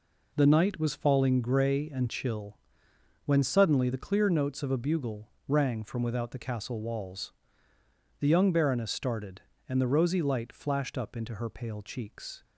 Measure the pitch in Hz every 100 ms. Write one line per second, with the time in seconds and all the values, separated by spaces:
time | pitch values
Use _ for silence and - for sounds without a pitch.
0 | _ _ _ - 143 156 190 170 156 -
1 | 147 139 135 127 120 135 135 139 151 135
2 | 123 - 127 107 104 - _ _ _ _
3 | _ _ - 139 135 196 190 139 127 127
4 | - 202 208 165 143 - 135 131 131 160
5 | 123 107 110 _ - 147 135 113 107 120
6 | 120 120 120 123 - 117 - 117 113 113
7 | 95 95 - _ _ _ _ _ _ _
8 | _ _ 143 165 196 170 147 123 110 -
9 | 131 113 101 92 _ _ - 131 123 143
10 | 175 180 143 127 117 - 143 139 131 -
11 | 107 120 113 104 117 - 117 104 - -
12 | 107 - - - _